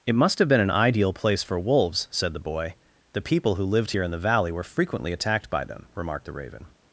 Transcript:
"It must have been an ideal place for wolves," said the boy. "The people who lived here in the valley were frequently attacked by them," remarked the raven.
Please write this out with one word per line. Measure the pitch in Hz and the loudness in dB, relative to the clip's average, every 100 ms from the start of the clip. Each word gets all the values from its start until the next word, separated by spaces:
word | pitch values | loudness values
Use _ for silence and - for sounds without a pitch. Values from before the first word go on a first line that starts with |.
| - | 2
"It | |
must | 117 170 - | 2 2 4
have | 165 | 4
been | 127 | 6
an | 98 | 4
ideal | 92 120 113 95 | 4 4 4 2
place | 92 110 98 | 2 0 0
for | - 90 | -2 -4
wolves," | 98 139 90 85 - | 2 2 2 -2 -6
said | - 90 | -6 -4
the | 78 | -6
boy. | 78 80 82 - _ _ _ | -6 -6 -6 -10 _ _ _
"The | - | -8
people | - 165 117 | 0 0 2
who | 95 | 0
lived | 95 110 107 | 2 0 0
here | 98 | -2
in | 90 | -2
the | 85 | -2
valley | 101 117 87 | 2 2 0
were | 85 | -4
frequently | 87 - 170 - 80 | -6 -4 -2 -4 -4
attacked | 87 110 110 - | -4 -2 -2 -2
by | 76 | -6
them," | 65 50 - - | -6 -12 -14 -10
remarked | 85 73 - | -8 -8 -8
the | |
raven. | 71 65 58 90 _ _ | -12 -12 -14 -20 _ _